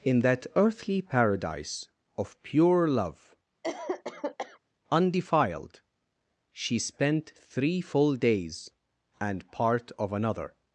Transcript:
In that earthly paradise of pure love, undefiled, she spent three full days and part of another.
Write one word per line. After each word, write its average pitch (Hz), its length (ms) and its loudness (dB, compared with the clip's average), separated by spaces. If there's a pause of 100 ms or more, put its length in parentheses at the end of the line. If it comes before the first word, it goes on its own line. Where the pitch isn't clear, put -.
In 127 180 4
that 127 340 0
earthly 196 460 2
paradise 98 840 -2 (300)
of - 240 -6
pure 170 460 4
love, 107 480 -2 (1600)
undefiled, 160 920 0 (720)
she - 240 -4
spent 147 580 -2
three 165 460 -4
full 147 360 2
days 104 540 0 (520)
and 101 300 -4
part 117 460 0
of 101 140 -4
another. 101 440 -2 (180)